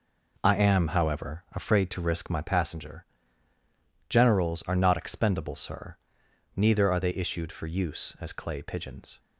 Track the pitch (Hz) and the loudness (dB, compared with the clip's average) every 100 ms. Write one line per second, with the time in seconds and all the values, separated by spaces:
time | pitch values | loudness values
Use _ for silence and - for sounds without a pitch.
0 | _ _ _ _ 98 98 101 95 82 87 | _ _ _ _ 2 4 4 4 2 2
1 | 80 76 - 82 _ - - 104 95 - | 0 -2 -6 -10 _ -10 2 2 2 -2
2 | 85 80 - 80 - 92 82 80 76 78 | -2 -2 -2 -4 0 0 0 -6 -10 -16
3 | _ _ _ _ _ _ _ _ _ _ | _ _ _ _ _ _ _ _ _ _
4 | _ - 123 101 85 85 - 92 92 87 | _ 4 6 4 0 -2 -2 2 4 2
5 | - - 107 87 76 69 - - - - | -2 -2 0 0 -4 -6 -6 -8 -12 -16
6 | _ _ _ _ _ - 107 104 98 90 | _ _ _ _ _ 0 2 4 4 2
7 | 90 92 90 - 80 - 80 87 85 - | 0 -2 -4 -4 -6 -8 -6 -2 -2 -2
8 | - - 80 - - 73 - - - 65 | -6 -6 -8 -6 -8 -8 -6 -8 -8 -12
9 | - - _ | -16 -20 _